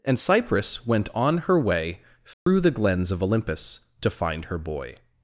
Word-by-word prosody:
And 130 Hz, -1 st, +1 dB
Cypris 125 Hz, -, +2 dB
went 110 Hz, -3 st, +1 dB
on 150 Hz, +9 st, +2 dB
her 180 Hz, 0 st, +3 dB
way 85 Hz, -, -1 dB, 0.3 s
through 185 Hz, +2 st, +1 dB
the 175 Hz, -2 st, +5 dB
glens 95 Hz, -5 st, 0 dB
of 95 Hz, -, -3 dB
Olympus 105 Hz, -4 st, -1 dB, 0.2 s
to -, -, +2 dB
find 80 Hz, 0 st, -4 dB
her 90 Hz, -, -6 dB
boy. 80 Hz, -1 st, -8 dB
110 Hz, 170 wpm, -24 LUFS, -, 0.3 s, the